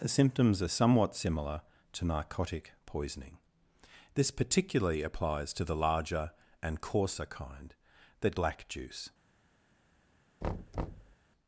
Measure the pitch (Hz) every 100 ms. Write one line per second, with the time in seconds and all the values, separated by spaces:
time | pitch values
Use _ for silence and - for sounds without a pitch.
0 | 131 - 139 127 120 92 87 - 120 123
1 | 101 - 95 78 73 76 - _ _ -
2 | 87 78 73 - 87 82 - - - 76
3 | 71 71 65 - _ _ _ _ - -
4 | - - 135 - 123 - 190 139 92 78
5 | 78 - 80 76 76 - 82 78 78 80
6 | 78 82 78 - _ _ 82 78 - 107
7 | 98 - 76 - 65 67 67 - _ _
8 | - _ 104 - 82 - - 69 64 -
9 | - _ _ _ _ _ _ _ _ _
10 | _ _ _ _ 50 - - - - -
11 | - _ _ _